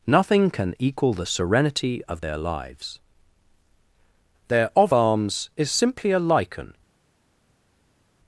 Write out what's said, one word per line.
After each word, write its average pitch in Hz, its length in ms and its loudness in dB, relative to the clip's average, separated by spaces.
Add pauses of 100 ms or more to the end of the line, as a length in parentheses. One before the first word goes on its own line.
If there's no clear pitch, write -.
Nothing 180 420 4
can 92 300 -2
equal 131 340 0
the 90 140 -4
serenity 127 760 0
of 85 160 -8
their 76 180 -6
lives. 76 640 -10 (1500)
Their 117 280 2
of 190 180 4
arms 110 640 0
is 147 160 -4
simply 233 420 -2
a 185 80 0
lichen. 120 560 -2 (1500)